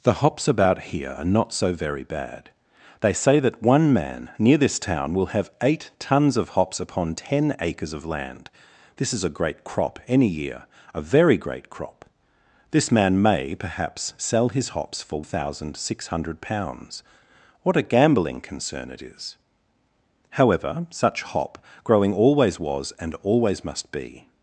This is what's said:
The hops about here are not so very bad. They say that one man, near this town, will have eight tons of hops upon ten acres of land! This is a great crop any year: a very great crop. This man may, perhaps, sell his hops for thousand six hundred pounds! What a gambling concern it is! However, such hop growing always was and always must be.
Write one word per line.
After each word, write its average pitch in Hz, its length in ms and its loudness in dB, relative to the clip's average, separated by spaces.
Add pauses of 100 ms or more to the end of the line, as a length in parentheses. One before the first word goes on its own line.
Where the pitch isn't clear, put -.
The 120 100 4
hops 147 340 0
about 95 380 2
here 67 260 -8
are 69 140 -8
not 101 280 2
so 92 200 -2
very 76 300 -6
bad. 64 460 -10 (520)
They 101 120 4
say 139 260 4
that 131 220 0
one 139 320 6
man, 67 460 -2
near 120 180 6
this 139 220 0
town, 76 340 -4
will 92 140 0
have 101 240 -2 (100)
eight 151 380 -2
tons 143 380 2
of 95 120 -2
hops - 300 -2
upon 87 340 -4
ten 143 480 -2
acres 82 320 -6
of 76 140 -10
land! 67 440 -10 (460)
This 135 160 -4
is 95 140 -4
a 76 100 -4
great 80 300 -4
crop - 420 -4
any 127 200 4
year: 71 380 -6 (280)
a 78 80 -6
very 135 340 4
great 65 340 -8
crop. - 360 -14 (680)
This 151 200 2
man 98 300 4
may, 85 340 2
perhaps, - 600 -8
sell 117 320 0
his 127 220 -4
hops - 320 -8
for 78 200 -8
thousand 73 560 -8
six - 300 -8
hundred 80 340 -6
pounds! 78 640 -8 (580)
What 180 160 0
a 139 60 2
gambling 107 580 4
concern 64 480 -10
it 64 140 -14
is! - 340 -16 (920)
However, 131 580 0
such - 320 -2
hop - 420 -10 (220)
growing 101 300 4
always 123 440 4
was 69 400 -6
and 82 180 -6
always 104 460 0
must - 280 -10
be. 64 380 -10 (140)